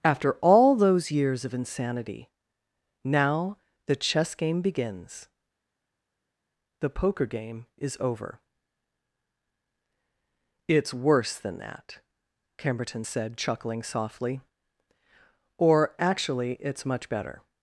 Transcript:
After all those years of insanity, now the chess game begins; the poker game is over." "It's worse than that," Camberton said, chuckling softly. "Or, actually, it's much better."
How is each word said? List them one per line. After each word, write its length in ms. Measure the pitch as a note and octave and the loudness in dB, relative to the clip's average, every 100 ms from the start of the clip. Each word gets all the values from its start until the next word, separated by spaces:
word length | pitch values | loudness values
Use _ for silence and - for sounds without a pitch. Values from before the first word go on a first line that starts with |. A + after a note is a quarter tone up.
After 360 | D#3+ C#3 C#3+ - | 2 2 0 2
all 360 | E3+ G#3 C4+ B3+ | 8 8 8 6
those 360 | G3 F#3 - | 6 4 2
years 320 | D3 C#3 B2+ | 0 0 0
of 100 | B2+ | -4
insanity, 760 | B2 B2 - A#2+ A#2+ A2 A2+ A2+ _ _ _ _ _ _ _ | -6 -6 -4 -4 -4 -6 -12 -16 _ _ _ _ _ _ _
now 540 | C3+ C#3+ C#3+ D#3 F#3 G#3 _ _ - | 0 2 2 0 -4 -8 _ _ -4
the 100 | C#3 | -2
chess 380 | - D#3 D#3+ | 0 0 0
game 280 | - D#3+ E3+ | -2 -2 0
begins; 680 | F#3 D#3+ A#2 F#2 A#2 - - _ _ _ _ _ _ _ _ _ _ _ _ _ _ _ | -2 -2 -6 -8 -14 -20 -20 _ _ _ _ _ _ _ _ _ _ _ _ _ _ _
the 100 | C#3+ | -4
poker 380 | - F#3+ G3+ B2 | 0 -2 0 -4
game 400 | A2+ A2 A2+ - _ | -4 -8 -14 -16 _
is 200 | C#3+ - | -8 -4
over." 420 | C3 A2+ - - _ _ _ _ _ _ _ _ _ _ _ _ _ _ _ _ _ _ _ _ _ _ - | -4 -4 -10 -14 _ _ _ _ _ _ _ _ _ _ _ _ _ _ _ _ _ _ _ _ _ _ 2
"It's 260 | D#3 C#3 | 2 2
worse 420 | B2 C#3 C#3+ A2 - | -2 4 4 2 -8
than 220 | G2+ F2 | -8 -8
that," 400 | G#1+ - - - _ _ _ _ _ - | -12 -16 -20 -20 _ _ _ _ _ -6
Camberton 480 | C#3+ A#2+ A#2+ A#2 | -4 -4 -6 -8
said, 360 | A2 B2 A2+ A#2 | -6 -6 -6 -6
chuckling 440 | - A2+ A#2 A2+ | -4 -4 -4 -6
softly. 600 | A#2 A#2 A2 - B2 C3 _ _ _ _ _ _ _ _ _ _ _ - | -6 -6 -6 -4 -6 -6 _ _ _ _ _ _ _ _ _ _ _ 2
"Or, 380 | E3 D#3 D#3 - | 6 6 4 0
actually, 560 | F3+ F#3+ - B2+ B2 | 0 0 -2 -4 -4
it's 300 | B2 C#3+ C3+ | -4 -8 -6
much 220 | C3 B2 - | -6 -6 -4
better." 360 | A2 D2 - _ _ | -6 -6 -14 _ _